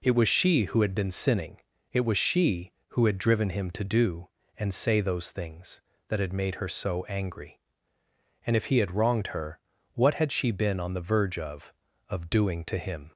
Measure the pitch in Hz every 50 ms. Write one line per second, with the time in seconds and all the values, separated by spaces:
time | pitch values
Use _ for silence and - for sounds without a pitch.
0 | - 127 120 120 113 - - - - 185 180 135 101 - - 113 107 98 92 107
1 | 98 95 - - - 135 120 98 80 80 85 _ _ _ _ _ _ _ - 123
2 | 123 113 104 - - - - 180 185 135 95 87 90 - _ _ _ _ - 123
3 | 117 107 98 95 - 110 113 107 110 95 82 101 95 90 - - 101 95 104 117
4 | 120 98 85 85 87 _ _ _ _ _ _ - 107 98 95 - - 117 110 107
5 | 98 98 90 87 - - - - 87 82 80 82 92 - - - _ _ _ _
6 | _ _ 110 101 98 87 92 95 98 95 90 - 98 90 - - - 101 87 90
7 | 92 - 98 98 98 92 - - 76 71 - _ _ _ _ _ _ _ _ _
8 | _ _ _ _ _ _ _ _ _ 117 117 110 - - 135 120 104 90 90 101
9 | 110 120 123 113 101 - - 85 78 76 80 _ _ _ _ _ _ _ _ 113
10 | 120 143 - - 160 143 - - - 123 104 90 107 104 98 92 87 90 92 92
11 | 87 90 107 110 101 95 87 85 80 73 76 76 - - _ _ _ _ _ _
12 | _ _ 98 87 82 82 - 107 104 98 85 85 80 - - 87 - 95 87 76
13 | 73 78 _